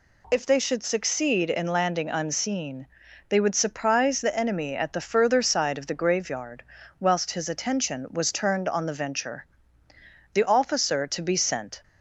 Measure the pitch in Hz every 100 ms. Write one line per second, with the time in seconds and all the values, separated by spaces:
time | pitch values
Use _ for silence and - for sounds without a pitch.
0 | _ _ - 247 - 269 - 240 - 220
1 | - - 302 208 165 165 170 175 175 170
2 | 156 160 156 147 214 196 151 131 135 _
3 | - - _ 208 208 - 214 - 220 226
4 | 269 262 226 220 233 185 143 139 156 175
5 | - 226 233 254 233 180 147 143 139 151
6 | 170 180 180 131 120 120 - - - _
7 | 185 175 - 180 165 160 - 262 - 131
8 | 131 165 160 - 202 190 185 170 160 143
9 | 143 139 127 117 - _ _ _ _ -
10 | - - _ 196 202 226 269 294 - 143
11 | 143 - 170 180 - 120 101 - _ _